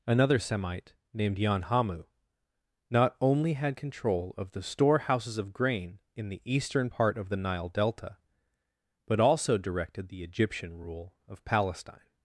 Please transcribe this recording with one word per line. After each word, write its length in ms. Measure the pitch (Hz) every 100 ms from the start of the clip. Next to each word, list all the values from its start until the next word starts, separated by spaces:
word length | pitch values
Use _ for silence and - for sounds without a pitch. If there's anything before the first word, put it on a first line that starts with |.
| -
Another 320 | 120 135 135
Semite 560 | - 107 90 90 - _ _
named 240 | 110 104 98
Yanhamu 680 | 104 98 87 120 113 82 - _ _ _ _ _ _ _ _
not 260 | 120 123 -
only 320 | 131 143 160
had 240 | 139 147 131
control 580 | 147 - 117 90 90 -
of 160 | 92
the 100 | 98
storehouses 760 | - - 139 151 - 127 113 110
of 140 | 98
grain 480 | - 127 113 87 101 _ -
in 120 | 104
the 140 | 98
eastern 460 | - 135 - 143 123
part 300 | - 110 110
of 120 | 95
the 60 | 98
Nile 320 | 95 90 87
Delta, 500 | 104 107 - - - _ _ _ _ _ _ _ _ -
but 140 | 107
also 380 | 120 160 - 110
directed 520 | 95 90 85 - 92
the 140 | 95
Egyptian 560 | 85 87 110 - 87 85
rule 380 | 85 82 87 _ -
of 160 | 101
Palestine. 680 | - 113 95 87 - - _ _